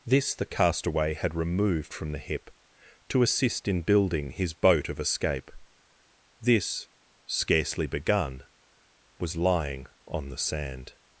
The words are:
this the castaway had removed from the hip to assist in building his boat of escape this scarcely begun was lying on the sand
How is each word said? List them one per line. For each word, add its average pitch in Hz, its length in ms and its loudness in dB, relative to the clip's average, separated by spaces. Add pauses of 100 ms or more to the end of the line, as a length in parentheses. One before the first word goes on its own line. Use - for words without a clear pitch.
this 135 280 2
the - 120 -4
castaway 78 680 2
had 80 220 -2
removed 85 580 0
from 76 180 -6
the 73 80 -4
hip - 320 -8 (580)
to 127 120 2
assist - 460 0
in 92 160 0
building 85 480 2
his 87 220 -2
boat 85 360 4
of 73 100 -6
escape 73 520 -2 (880)
this 110 480 0 (380)
scarcely - 640 0
begun 76 560 -2 (760)
was 82 180 -4
lying 76 500 0 (200)
on 71 220 -4
the 65 80 -8
sand 67 560 -6 (260)